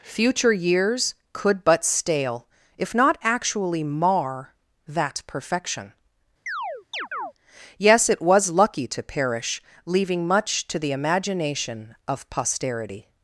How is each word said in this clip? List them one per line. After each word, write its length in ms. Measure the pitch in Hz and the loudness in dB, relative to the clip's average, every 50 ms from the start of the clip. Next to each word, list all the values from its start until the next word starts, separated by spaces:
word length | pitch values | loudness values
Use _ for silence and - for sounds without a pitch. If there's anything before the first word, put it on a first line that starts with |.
| _ | _
Future 500 | - - - 220 247 254 - - 233 220 | -10 -2 2 2 2 2 4 4 4 4
years 600 | 185 170 175 175 185 190 208 240 254 - - - _ _ _ _ | 4 2 2 4 4 4 2 0 0 -2 -4 -4 _ _ _ _
could 300 | - - 202 202 190 _ | 0 2 2 2 4 _
but 200 | 160 165 160 - | 4 4 6 4
stale, 640 | - - - - 180 160 143 135 127 120 123 - _ _ _ _ _ _ | -2 -2 0 0 0 0 0 0 -2 -4 -6 -10 _ _ _ _ _ _
if 160 | - 190 - - | -6 -6 -2 2
not 240 | 233 262 294 226 - | 4 4 4 4 2
actually 640 | - 226 233 240 - - - 214 190 175 170 165 151 | 0 -2 -2 0 -2 -4 -4 -2 -2 -2 -2 -2 -2
mar, 720 | 147 147 151 170 180 196 180 143 131 131 131 131 - _ _ _ _ _ _ _ | -2 -2 2 2 2 2 2 0 -2 -6 -8 -12 -16 _ _ _ _ _ _ _
that 340 | - 147 170 151 139 - - - | -6 -2 0 0 0 -2 -8 -12
perfection. 680 | - - 143 - - 175 180 180 - - 127 98 104 _ _ _ _ _ _ _ _ _ _ _ - - 1077 960 762 587 466 381 _ - - - - 784 539 415 370 _ _ _ _ _ - - - - | -8 -8 -8 -4 -2 -4 -4 -4 -6 -8 -8 -10 -14 _ _ _ _ _ _ _ _ _ _ _ -10 -8 -8 -8 -8 -10 -12 -14 _ -12 -12 -10 -10 -8 -10 -10 -10 _ _ _ _ _ -20 -20 -20 -10
Yes, 320 | _ 190 208 220 233 - - | _ 6 6 6 6 6 0
it 120 | 208 - | 0 0
was 280 | 165 170 190 208 196 180 | 4 6 6 6 4 2
lucky 380 | 160 180 208 220 - 160 127 | 4 4 4 4 2 -8 -8
to 160 | - - - - | -6 -8 -10 -10
perish 580 | - - 156 135 127 117 117 - - - - _ _ - - _ | -6 -4 -2 -2 -2 -2 -4 -4 -6 -8 -8 _ _ -20 -18 _
leaving 420 | 165 180 190 196 180 180 175 170 | -2 0 0 0 0 -2 -2 0
much 400 | 170 190 208 214 - - - - | 2 2 0 0 0 -6 -6 -6
to 120 | - - 165 | -4 -6 -4
the 120 | 151 143 | -2 -2
imagination 1040 | 139 135 143 151 170 190 185 202 190 180 160 147 143 - - - 117 110 110 110 113 _ _ | -4 -2 0 0 0 0 0 -4 -4 -2 -2 -4 -4 -4 -6 -8 -10 -12 -14 -18 -20 _ _
of 220 | - 139 - - _ | -8 -8 -8 -8 _
posterity. 800 | - 143 123 - - - 147 131 120 113 113 101 98 104 - _ _ _ | -6 -4 -4 -4 -4 -4 -4 -4 -4 -4 -6 -8 -10 -16 -16 _ _ _